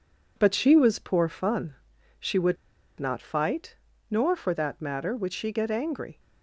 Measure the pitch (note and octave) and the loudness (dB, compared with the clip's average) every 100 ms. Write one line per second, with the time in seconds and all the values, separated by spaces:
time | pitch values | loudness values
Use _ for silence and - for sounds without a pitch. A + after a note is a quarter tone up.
0 | _ _ _ _ G3+ - C4 D#4 B3 - | _ _ _ _ 2 4 6 6 6 2
1 | - F3+ E3 - G3 A3+ E3 - _ _ | -2 0 0 -2 -2 -2 -6 -12 _ _
2 | _ _ - F#3+ F3 F3 _ _ _ - | _ _ -4 0 0 -2 _ _ _ -8
3 | C#3 B2+ - D3+ D#3 D#4+ - _ _ _ | -6 -6 -4 -2 -2 -4 -8 _ _ _
4 | _ G#3+ D4+ F4+ - E3 D3+ - D3+ C#3 | _ 0 0 0 -2 -2 -4 -4 -6 -4
5 | E3 A#3 F#3 - G#3+ G#3+ A3 A3 D#4 D4 | -4 -4 -6 -4 -4 -4 -2 -2 -4 -6
6 | - - _ _ | -10 -12 _ _